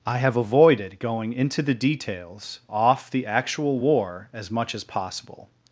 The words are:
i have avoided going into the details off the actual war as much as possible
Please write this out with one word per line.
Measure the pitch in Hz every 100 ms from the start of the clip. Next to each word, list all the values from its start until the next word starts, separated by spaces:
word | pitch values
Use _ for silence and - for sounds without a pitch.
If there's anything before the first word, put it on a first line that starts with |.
i | - 123
have | 131
avoided | 117 107 131 165 117 95 98
going | 120 113 110
into | 120 139 -
the | 143
details | 120 131 151 - 92 85 101 - - _
off | 107 120 135 -
the | 131 107
actual | 110 - - 147 131
war | 135 139 95 90 107
as | 113 98
much | 113 117
as | 107
possible | - 107 92 - - - - _ _